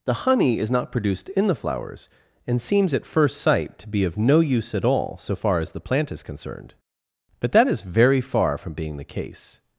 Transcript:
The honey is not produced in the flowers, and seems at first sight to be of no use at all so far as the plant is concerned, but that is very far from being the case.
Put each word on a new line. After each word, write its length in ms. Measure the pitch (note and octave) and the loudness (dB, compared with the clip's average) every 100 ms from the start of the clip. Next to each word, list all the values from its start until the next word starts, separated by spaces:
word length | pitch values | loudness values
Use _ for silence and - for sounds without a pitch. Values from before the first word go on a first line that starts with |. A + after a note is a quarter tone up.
The 200 | - A#2+ | -4 -2
honey 340 | B3+ C4 D3 G#2 | 0 4 4 2
is 120 | G#2+ | 0
not 200 | B2+ C#3 | 0 0
produced 380 | A#2+ G2+ F#2+ - | -2 0 -2 -2
in 180 | - G#3+ | 0 0
the 80 | |
flowers, 540 | D3 E2 B1 G1+ G1+ - _ _ _ - | 0 -2 -4 -6 -12 -18 _ _ _ -2
and 140 | B2 | -2
seems 340 | - G3+ F#3+ | 2 2 2
at 120 | C3+ - | 0 0
first 340 | D#3+ C#3+ - | 2 2 2
sight 380 | D#3+ A2 D2+ - | 2 2 -2 -10
to 80 | G#2+ | -4
be 160 | G#2 | 0
of 140 | F#2 F2+ | 0 2
no 220 | A#2 D#3 | 4 4
use 340 | D#3+ B2 - | 4 0 -2
at 100 | G2+ | -2
all 340 | A2+ C3+ G1+ - | 0 0 -4 -8
so 180 | - G2 | -6 -2
far 240 | G#2+ F2 | 0 0
as 120 | D#2+ | -2
the 80 | F2 | -8
plant 300 | - C3+ D3 | -4 -2 -2
is 120 | D2+ | -8
concerned, 520 | - D2 - G#1+ - _ _ _ _ _ _ _ | -10 -12 -12 -12 -16 _ _ _ _ _ _ _
but 140 | B2 | 2
that 160 | G#3+ C4 | 4 4
is 140 | B2+ | 0
very 380 | F#2 F2 B2+ C3+ | -2 4 4 4
far 380 | - A#2 E2 C#2+ | 0 0 0 0
from 160 | F2+ | -6
being 220 | D#2 D#2 D2 | -6 -6 -8
the 80 | |
case. 560 | C#2 - D2 - - - _ | -10 -8 -10 -12 -18 -20 _